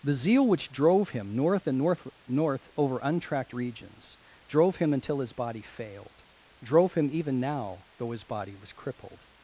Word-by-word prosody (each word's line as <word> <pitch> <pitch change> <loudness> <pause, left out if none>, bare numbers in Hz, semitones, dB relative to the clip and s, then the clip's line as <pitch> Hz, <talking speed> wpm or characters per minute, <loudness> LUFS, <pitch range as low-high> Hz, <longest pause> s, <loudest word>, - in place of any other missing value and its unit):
The 145 0 +1
zeal 225 - +5
which 180 -8 +1
drove 170 +9 +4
him 105 -4 -7
north 175 +9 +1
and 130 - +1
north 160 0 0 0.2
north 135 0 -1
over 140 -4 0
untracked 140 -3 -2
regions, 125 -1 -9 0.3
drove 165 +6 +4
him 155 -4 +2
until 140 +1 -2
his 125 -2 -5
body 115 -3 -6
failed, 105 -3 -15 0.4
drove 170 +7 +4
him 150 -4 +2
even 150 -5 -2
now, 125 -8 -4
though 120 -1 -6
his 110 -5 -8
body 100 -2 -8
was 105 +1 -11
crippled. - - -13
135 Hz, 170 wpm, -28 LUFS, 120-160 Hz, 0.4 s, zeal